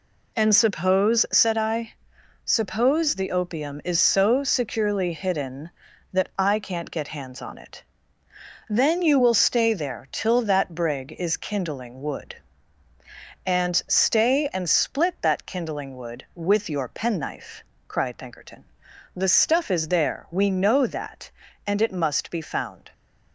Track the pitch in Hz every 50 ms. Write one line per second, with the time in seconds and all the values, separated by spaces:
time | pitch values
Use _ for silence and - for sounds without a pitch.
0 | _ _ _ _ _ _ _ 220 214 220 214 - - 214 - - 170 185 190 190
1 | 202 214 233 220 - - - - - 226 220 220 220 220 220 233 233 - - _
2 | _ _ _ - _ - _ _ _ - - - 214 - - 208 240 262 294 330
3 | 330 285 - 185 190 - 175 180 180 175 - 156 151 143 143 151 - 175 175 165
4 | - - - 196 190 214 240 277 285 - - - 240 - - 226 214 208 208 196
5 | 180 180 165 - - 190 175 151 135 131 131 135 151 180 _ _ - - - _
6 | _ _ - 185 - - _ - 190 196 208 214 208 - 190 170 170 - - 160
7 | 143 - - 151 135 127 127 - 127 95 - - - - - - _ _ _ _
8 | _ _ _ _ _ _ - - - - - - _ - 208 220 262 302 339 359
9 | 349 311 294 269 254 240 233 - - - - 240 226 226 220 170 151 139 123 107
10 | 131 _ - - - 220 233 247 226 202 190 190 190 - 170 160 170 160 147 135
11 | 131 131 156 - 180 165 156 - - - 208 202 180 165 147 131 127 120 123 131
12 | 139 151 139 113 - - - - _ _ _ _ _ _ _ _ _ _ _ _
13 | _ - - - - - - _ _ 190 180 180 180 180 175 - - - - -
14 | - - - 220 220 247 262 285 311 277 - 190 180 170 - - - - _ 277
15 | 320 370 - _ - 160 147 - _ - - 180 170 156 151 147 139 135 131 127
16 | 123 117 120 127 - _ _ 180 165 170 202 214 - - 147 143 131 - _ -
17 | 196 240 220 170 139 104 - - - - - - - _ _ _ _ _ - 175
18 | 135 127 120 - 135 123 117 - - - - - - _ _ _ _ - - -
19 | - _ _ 180 185 190 - - - - 311 349 330 - 196 165 156 156 180 170
20 | 151 131 107 - - - 165 185 202 202 190 185 185 202 240 285 269 190 147 123
21 | 87 - - _ - - _ - - - - _ _ 202 202 202 214 - - 180
22 | 165 151 147 - - - - 165 156 - - 143 127 107 95 - - - _ _
23 | _ _ _ _ _ _